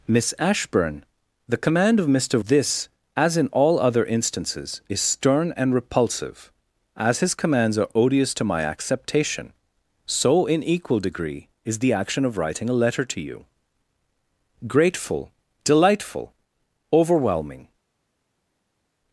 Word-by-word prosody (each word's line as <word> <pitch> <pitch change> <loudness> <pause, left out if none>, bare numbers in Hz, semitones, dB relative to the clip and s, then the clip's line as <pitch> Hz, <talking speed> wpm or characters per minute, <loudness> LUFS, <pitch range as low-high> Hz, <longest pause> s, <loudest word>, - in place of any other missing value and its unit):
Miss 115 +1 +2
Ashburn, 90 - 0 0.4
the - - -2
command 190 +8 +3
of 170 -7 0
Mister 130 -1 +2
This, 135 +1 +1 0.3
as 165 +4 +2
in 160 - +2
all 150 +6 +3
other 120 -3 +2
instances, 115 -11 -4
is - - -2
stern 145 +4 +2
and 130 0 0
repulsive, 125 -1 -2 0.5
as 115 +3 0
his 185 -1 +2
commands 115 - 0
are - - 0
odious 130 +3 +3
to - - -3
my 85 -6 -1
acceptation, 110 - -3 0.5
so, 180 +1 +3
in 155 +1 0
equal 170 -10 -1
degree, 80 -6 -7 0.2
is 110 0 -4
the 130 -1 +2
action 110 +8 -2
of 120 -6 -3
writing 80 +9 -4
a 125 -1 0
letter 120 +4 +1
to 100 - -6
you 75 - -12 1.2
grateful, 160 +9 0 0.3
delightful, 180 +8 +2 0.6
overwhelming! 115 - +1
125 Hz, 125 wpm, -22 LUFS, 110-155 Hz, 1.2 s, command